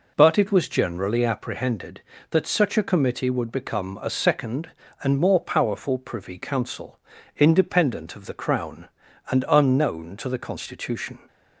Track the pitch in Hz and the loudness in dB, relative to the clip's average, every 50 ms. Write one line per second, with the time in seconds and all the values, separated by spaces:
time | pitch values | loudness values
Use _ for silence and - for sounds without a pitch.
0 | _ _ _ - 147 160 160 208 196 - 208 185 147 - - 139 104 87 85 87 | _ _ _ 6 6 6 6 4 2 4 2 0 0 2 0 0 0 0 0 -2
1 | 95 101 117 120 120 117 107 - - 120 101 - 123 127 117 92 82 85 92 - | -2 0 2 2 2 0 0 -4 -6 -8 -6 -2 -2 -2 -2 -2 -6 -12 -14 -18
2 | _ _ - - - _ - 160 - - - - 208 202 - 220 202 - 196 165 | _ _ -20 -20 -12 _ -2 -2 0 0 0 0 0 2 2 -2 0 2 2 2
3 | 135 127 120 - 131 127 127 123 120 117 - 135 - - - 104 92 95 98 - | 2 2 0 0 -2 0 0 0 -2 -2 -4 -6 -6 -2 -4 -4 -2 -4 -6 -6
4 | - - - - - 180 - - - 110 113 143 170 - _ _ - - - _ | -6 -6 -6 0 0 0 0 0 -6 -6 -6 -6 -6 -10 _ _ -20 -20 -20 _
5 | - 139 139 135 156 190 196 170 - - - 160 131 110 101 - - 143 131 127 | 0 0 2 4 4 4 4 2 0 0 0 0 2 2 -2 -4 -2 -4 -4 -4
6 | _ - - 107 - - 90 98 - - 147 131 117 - - - 82 - _ _ | _ -8 -10 -8 -8 -10 -12 -12 -6 -2 -2 -2 -2 -2 -6 -12 -12 -14 _ _
7 | _ _ - - - - _ - 147 160 160 180 185 - - 180 170 131 110 82 | _ _ -20 -20 -20 -20 _ 4 6 6 6 4 2 4 2 2 2 2 0 -4
8 | 82 - - 107 98 - - - - - 143 107 85 78 76 78 90 - _ _ | -10 -10 -14 -12 -12 -12 -10 -6 -2 -2 -2 -2 -2 -8 -10 -14 -20 -20 _ _
9 | _ _ _ _ _ - - 131 127 - 156 151 143 131 127 139 156 117 85 82 | _ _ _ _ _ -2 0 0 2 4 4 4 6 4 2 2 0 -2 -4 -6
10 | 82 82 95 - - 131 127 123 - - 101 80 - - - - - - 120 117 | -10 -12 -12 -10 -6 -6 -6 -6 -6 -8 -8 -8 -8 -14 -12 -12 -6 -6 -6 -6
11 | - - 120 - - _ _ _ _ _ _ _ | -6 -12 -12 -16 -20 _ _ _ _ _ _ _